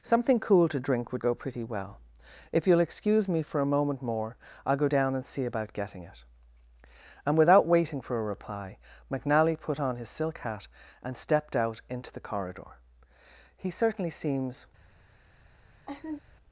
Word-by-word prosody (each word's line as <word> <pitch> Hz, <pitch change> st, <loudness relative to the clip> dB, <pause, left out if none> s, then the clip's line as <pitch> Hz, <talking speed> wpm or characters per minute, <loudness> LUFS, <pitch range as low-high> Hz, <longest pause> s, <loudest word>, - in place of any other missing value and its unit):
"Something 240 Hz, +1 st, +4 dB
cool 185 Hz, -6 st, +6 dB
to 145 Hz, -3 st, -2 dB
drink 125 Hz, -2 st, -1 dB
would 125 Hz, -, -5 dB
go 120 Hz, 0 st, +1 dB
pretty 120 Hz, -3 st, -7 dB
well. 100 Hz, -, -8 dB, 0.5 s
If 165 Hz, +3 st, +2 dB
you'll 170 Hz, -1 st, +8 dB
excuse 210 Hz, +5 st, +2 dB
me 165 Hz, -4 st, 0 dB
for 150 Hz, 0 st, -3 dB
a 140 Hz, 0 st, +1 dB
moment 145 Hz, -1 st, 0 dB
more 115 Hz, -2 st, -4 dB, 0.3 s
I'll 135 Hz, -, +2 dB
go 145 Hz, +1 st, +2 dB
down 135 Hz, -2 st, +2 dB
and 130 Hz, -, -5 dB
see 135 Hz, -, -1 dB
about 110 Hz, -3 st, -4 dB
getting 100 Hz, -3 st, -7 dB
it," -, -, -19 dB, 1.0 s
and 145 Hz, +2 st, +2 dB
without 175 Hz, +4 st, +9 dB
waiting 165 Hz, -4 st, +2 dB
for 120 Hz, -1 st, -4 dB
a 105 Hz, -2 st, -3 dB
reply, 100 Hz, -1 st, -10 dB, 0.3 s
McNally 150 Hz, +4 st, +3 dB
put 150 Hz, -2 st, -5 dB
on 130 Hz, -3 st, -1 dB
his 120 Hz, -2 st, -6 dB
silk 160 Hz, +4 st, -2 dB
hat 110 Hz, -4 st, -7 dB, 0.3 s
and 130 Hz, +1 st, -7 dB
stepped 150 Hz, +2 st, +1 dB
out 115 Hz, -2 st, 0 dB
into 125 Hz, 0 st, -7 dB
the -, -, -11 dB
corridor. 90 Hz, -, -8 dB, 0.7 s
"He 185 Hz, -, -6 dB
certainly 215 Hz, -3 st, 0 dB
seems 135 Hz, -5 st, -2 dB
135 Hz, 165 wpm, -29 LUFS, 115-160 Hz, 1.0 s, without